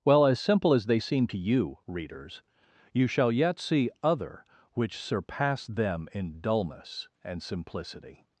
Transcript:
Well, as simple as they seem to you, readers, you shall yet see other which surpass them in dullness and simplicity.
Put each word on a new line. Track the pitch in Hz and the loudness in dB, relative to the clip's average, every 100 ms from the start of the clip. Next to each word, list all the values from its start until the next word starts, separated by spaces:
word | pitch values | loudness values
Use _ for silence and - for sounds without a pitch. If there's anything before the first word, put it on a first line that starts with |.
Well, | - 147 | 6 6
as | 139 123 | 6 4
simple | - 202 170 | 2 4 6
as | 131 101 | 4 4
they | 113 | 0
seem | - 139 120 | 2 0 0
to | 98 | -2
you, | 92 127 82 67 | 0 0 0 -6
readers, | - 87 78 - - - _ _ _ _ _ | -10 -8 -8 -12 -14 -20 _ _ _ _ _
you | 123 127 | 0 2
shall | - 120 | 2 2
yet | 117 165 180 | 2 0 -2
see | - 156 117 _ | 0 0 0 _
other | 151 160 85 - _ _ _ | -2 0 -4 -14 _ _ _
which | - 113 - | -4 -4 -6
surpass | - 104 - - 143 139 - | -4 -4 -4 -4 -2 -2 -6
them | 110 104 85 78 | -2 -2 -2 -6
in | 101 90 80 | -8 -8 -6
dullness | 110 110 87 62 - - - _ | -2 0 -2 -8 -14 -16 -16 _
and | 104 87 | -12 -10
simplicity. | - 92 85 92 80 - 67 - _ _ | -8 -8 -8 -10 -10 -16 -18 -20 _ _